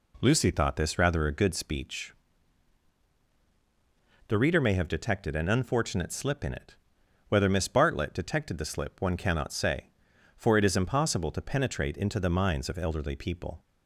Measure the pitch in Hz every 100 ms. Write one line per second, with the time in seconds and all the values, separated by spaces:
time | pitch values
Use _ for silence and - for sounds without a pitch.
0 | _ - 117 156 92 - 69 - 76 -
1 | 87 82 76 73 101 - - 73 64 -
2 | - _ _ _ _ _ _ _ _ _
3 | _ _ _ _ _ _ _ _ _ _
4 | _ _ - 104 139 175 120 92 82 80
5 | - 95 78 76 82 120 127 120 113 95
6 | 82 - 135 143 76 62 - _ _ _
7 | _ _ _ 104 98 95 - 123 160 -
8 | 73 - 87 - - 71 78 - 71 _
9 | 95 87 98 80 67 - 92 69 - _
10 | _ _ _ _ 120 107 101 92 90 135
11 | 151 - 80 - - 139 127 - 71 71
12 | 101 107 90 87 95 71 - 80 82 78
13 | 71 67 - 87 - 87 _ _